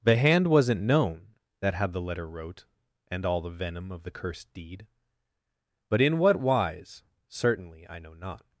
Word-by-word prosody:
The 115 0 +6
hand 165 +7 +5
wasn't 135 - +4
known 110 - 0 0.2
that 100 -2 -1
had 95 -1 -3
the 90 - -5
letter 85 -1 -7
wrote, 85 +3 -14 0.4
And 90 +1 -6
all 90 -2 0
the 85 +1 -10
venom 85 +1 -9
of 90 -2 -12
the 90 - -11
cursed 85 -2 -11
deed; 95 +4 -16 1.0
But 105 - +2
in 150 +4 +4
what 195 +3 +5
wise, 125 -11 -2 0.2
certainly 85 -8 -3
I 85 - -14
know 80 -1 -20
not. 90 +1 -13
95 Hz, 175 wpm, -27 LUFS, 85-120 Hz, 1.0 s, The